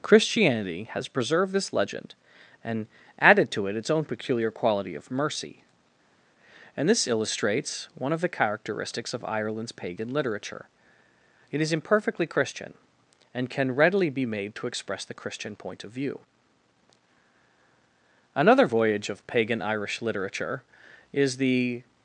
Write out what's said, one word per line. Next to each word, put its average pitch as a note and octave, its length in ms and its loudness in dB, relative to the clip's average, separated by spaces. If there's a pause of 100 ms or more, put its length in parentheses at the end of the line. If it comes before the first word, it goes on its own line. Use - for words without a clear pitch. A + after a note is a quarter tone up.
Christianity A#2 920 4
has B2+ 140 -4
preserved D#3+ 460 0
this F#3+ 200 -4
legend - 420 -4 (480)
and A2+ 240 -4 (320)
added E3 320 6
to G2+ 160 -2
it G2+ 80 -2
its A2 140 -4
own D#3 140 2
peculiar A#2 480 -2
quality G2+ 440 0
of - 160 -12
mercy; C3+ 460 -4 (1200)
and C#3+ 120 2
this A#3 180 2
illustrates A2 880 -2
one C3+ 180 -2
of E3 80 -2
the F3 80 0
characteristics G#2+ 840 -2
of A#2 120 -8
Ireland's A2 480 -4
pagan A2 400 -8
literature C3 520 -4 (880)
it D3 80 -2
is D#3 100 0
imperfectly F3+ 560 0
Christian - 480 -4 (600)
and B2 160 -2
can C3 240 0
readily F3 340 4
be C3+ 160 -2
made G#2 300 -4
to - 120 -8
express - 380 -8
the A#2 100 -14
Christian - 400 -10
point F#2+ 300 -12
of G2+ 60 -16
view. C3 300 -6 (2250)
Another G#3+ 320 6
voyage A2+ 440 2
of G2+ 180 -10
pagan A2+ 340 0
Irish G#2 400 -4
literature G2+ 640 -4 (480)
is C#3 240 2
the B2+ 460 0 (240)